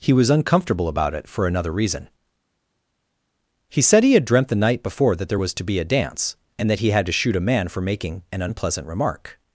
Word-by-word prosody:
He 140 - +3
was 130 +1 +5
uncomfortable 155 - +2
about 80 - -2
it - - -9
for - - -3
another 90 -2 -2
reason. 105 +2 -3 1.6
He 145 - 0
said 215 - +8
he 270 +1 +6
had 225 - +5
dreamt 125 +3 +3
the 120 - -2
night 110 +4 +1
before - - 0
that - - -8
there 100 - -1
was 95 -2 -2
to 90 - -5
be 95 0 -3
a 85 - -1
dance, 80 - -2 0.2
and 110 - -1
that 105 - +1
he 110 -2 +1
had 105 -3 +2
to 85 - -4
shoot 110 +5 +1
a 90 - -1
man 105 -3 0
for 95 - -7
making 95 -2 -5
"an 95 -1 -6
unpleasant 90 - -4
remark." - - -5
105 Hz, 225 wpm, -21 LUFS, 90-125 Hz, 1.6 s, said